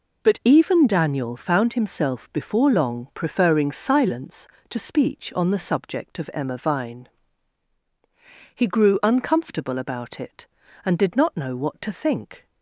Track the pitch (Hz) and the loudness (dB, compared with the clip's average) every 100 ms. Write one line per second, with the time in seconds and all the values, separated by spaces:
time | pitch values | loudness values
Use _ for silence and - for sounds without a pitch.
0 | _ _ 220 208 233 302 - 349 269 185 | _ _ 0 2 6 6 6 4 4 4
1 | 156 139 120 120 - 175 226 247 214 - | 2 0 -4 -6 0 2 2 -2 -4 -2
2 | 143 127 - 151 - 214 277 214 127 120 | -2 -2 -6 -6 -2 0 2 2 0 -4
3 | 127 - 165 - 175 156 143 - - 285 | -10 -8 -6 0 2 2 0 -4 0 2
4 | 226 120 135 - - _ _ - - - | 2 -4 -10 -14 -14 _ _ -8 -2 0
5 | 262 - - - 175 196 - 147 - 123 | 0 -2 -8 -2 0 0 -2 -4 -4 -10
6 | - - 151 151 131 127 160 143 120 120 | -8 -10 -8 -6 -6 -4 -2 -2 -6 -12
7 | 131 _ _ _ _ _ _ _ _ _ | -20 _ _ _ _ _ _ _ _ _
8 | _ _ - - - - 226 220 208 196 | _ _ -20 -20 -20 -2 -2 4 4 4
9 | 214 247 - 320 - - 135 127 127 123 | 2 0 2 -2 -2 -8 -4 -6 -4 -8
10 | 120 - 127 - - _ _ - - 175 | -8 -10 -12 -14 -20 _ _ -8 -2 0
11 | 196 240 311 - 131 127 147 - - - | 2 2 0 0 -6 -4 -6 -6 -12 -4
12 | - - 101 - _ _ | -2 -2 -6 -20 _ _